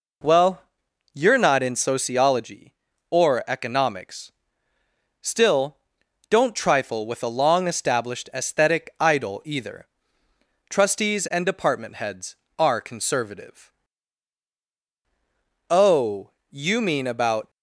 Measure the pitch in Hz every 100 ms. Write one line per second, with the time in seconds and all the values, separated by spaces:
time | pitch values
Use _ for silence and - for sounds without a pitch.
0 | _ _ 143 170 185 185 _ _ _ _
1 | _ 135 170 262 175 135 127 123 - 135
2 | - 123 135 127 - 101 80 _ _ _
3 | _ 170 165 120 - 127 123 131 131 95
4 | - - - _ _ _ _ _ _ _
5 | _ _ - - 226 143 139 _ _ _
6 | _ _ _ 220 254 - 185 143 - 113
7 | 110 117 120 117 147 175 180 165 - 120
8 | 120 123 - 131 - - 156 165 - _
9 | 160 147 107 98 156 143 101 - - _
10 | _ _ _ _ _ _ _ - 196 -
11 | 208 208 170 175 180 190 160 117 110 101
12 | 107 95 - - _ - 156 113 - 113
13 | - 139 107 95 - _ - _ _ _
14 | _ _ _ _ _ _ _ _ _ _
15 | _ _ _ _ _ _ _ 175 202 156
16 | 117 101 - _ _ 139 151 226 208 143
17 | 131 117 120 110 - _